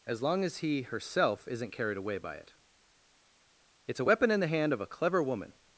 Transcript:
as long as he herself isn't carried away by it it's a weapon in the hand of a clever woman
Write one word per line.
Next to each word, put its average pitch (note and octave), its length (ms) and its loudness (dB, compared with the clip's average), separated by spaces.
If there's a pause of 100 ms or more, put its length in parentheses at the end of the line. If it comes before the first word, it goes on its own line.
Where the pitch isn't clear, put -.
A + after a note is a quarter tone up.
as A#2 160 -4
long F3 220 0
as F3 140 -4
he D3 240 -2
herself A#2+ 640 0
isn't A#2 240 -6
carried G#2+ 260 -2
away G2 200 -4
by E2 180 -8
it - 180 -18 (1300)
it's - 120 -6
a B2+ 60 0
weapon A#3 280 6
in G#3 80 4
the F3+ 80 2
hand D3+ 240 2
of C3+ 100 0
a - 60 -4
clever F3 340 0
woman B2+ 320 -2 (240)